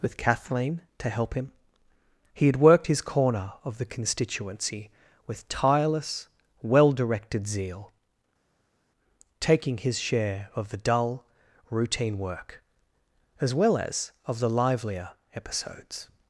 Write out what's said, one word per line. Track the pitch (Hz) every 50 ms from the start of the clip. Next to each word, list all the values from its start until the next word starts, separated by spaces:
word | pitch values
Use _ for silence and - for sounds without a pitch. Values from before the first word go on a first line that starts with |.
With | - 160 -
Kathleen | - - - 185 - - - 143 123 123 139 170 170 - _ _
to | _ - 120
help | 104 113 117 - -
him, | 127 131 135 _ _ _ _ _ _ _ _ _ _ _ _ _ _ _ _ _
he | - 147
had | 143 131
worked | 131 147 156 165 170 -
his | - 151 139
corner | - - - 143 131 127 117 101 92 95 - - _
of | 139 104 -
the | 123
constituency | - - - 113 - - - 131 - - - 104 95 98 - - - 113 104 101 - _ _ _ _ _ _ _
with | - 110 - - _
tireless, | - - - 135 143 147 151 156 156 156 147 - - - - _ _ _ _ _ _ _
well | - 110 120 143 151 147 139
directed | 120 123 113 117 104 - _ - 107 101
zeal, | 104 107 101 95 92 87 95 101 - _ _ _ _ _ _ _ _ _ _ _ _ _ _ _ _ _ _ _ _ _ _ _ _ _ _ - _ _ _
taking | - - 160 156 - 139 123
his | 110 - 131 113 -
share | - - 131 117 107 104 98 98 98 - -
of | 120 107 104
the | - 98
dull | - 123 117 120 120 120 123 135 _ _ _ _ _ _ _ _ _ _
routine | 113 113 120 117 - - 120 110 104
work | 98 98 92 87 - - - - - _ _ _ _ _ _ _ _ _ _ _ _ _ _ _ _
as | 147 123
well | 127 147 202 233 190
as | 113 85 - - - - - _ _ _
of | - 123 113
the | 123 113
livelier | 113 120 123 127 131 117 123 110 98 90 90 - - _ _ _ -
episodes. | 117 - - - - - - - - - _ - - - _ _ _ _